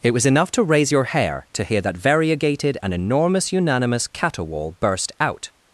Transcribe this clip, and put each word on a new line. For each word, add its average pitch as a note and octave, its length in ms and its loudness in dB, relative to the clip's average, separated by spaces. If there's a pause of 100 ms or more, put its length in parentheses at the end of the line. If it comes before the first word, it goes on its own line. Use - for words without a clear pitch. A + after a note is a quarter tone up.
It A#2+ 80 4
was A#2+ 140 2
enough C#3+ 260 4
to A#3+ 120 2
raise D3+ 280 2
your C#3 140 2
hair E2+ 480 -2
to - 100 -6
hear G2+ 200 0
that F2+ 160 -2
variegated D3 840 0
and F#2+ 120 -2
enormous D3 580 0
unanimous B2+ 560 0
caterwaul D#2+ 720 -4
burst F#2+ 400 0
out! C#3+ 300 -4 (240)